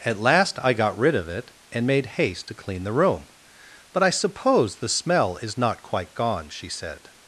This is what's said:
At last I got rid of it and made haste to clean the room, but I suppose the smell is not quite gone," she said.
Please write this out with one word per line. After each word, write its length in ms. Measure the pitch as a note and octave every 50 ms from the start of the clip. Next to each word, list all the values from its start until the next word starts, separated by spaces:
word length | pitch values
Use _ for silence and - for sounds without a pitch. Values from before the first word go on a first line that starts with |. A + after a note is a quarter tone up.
| -
At 160 | A#2+ A2 G2
last 380 | G#2+ B2 D3+ F3+ G3 - - - -
I 100 | C3 B2
got 240 | G#2+ A2+ G#2 F#2
rid 180 | G2+ A#2+ D#3+ D#3
of 120 | G#2 E2+
it 240 | E2 E2+ G#2+ - - - - - -
and 140 | - A#2 A#2+
made 320 | B2+ C#3 C#3+ C3+ G#2+ -
haste 320 | - D#3+ G#2 F2+ - -
to 80 | - G#2+
clean 280 | - - - F#2+ F2+ F#2
the 80 | G2+
room, 340 | A2 C#3 F3+ F#3+ G2+ D2+ D2 - - - - - - - - - - - - -
but 120 | - F3+
I 80 | F#3+ F#3
suppose 640 | E3+ - - G3 - - - C4 C4+ G#3 B2+ G2+ -
the 120 | - - A2+
smell 480 | - - - D#3 F3+ E3+ A#2+ F#2+ F2
is 200 | - A#2+ A2 G#2
not 260 | B2+ B2 A2+ G2+ -
quite 320 | - - - G2 F2+ - -
gone," 340 | - A#2+ A#2 G#2+ E2+ D2+ D2+
she 200 | - - - A2+
said. 400 | - - F#2+ E2 C#2+ - - - - - -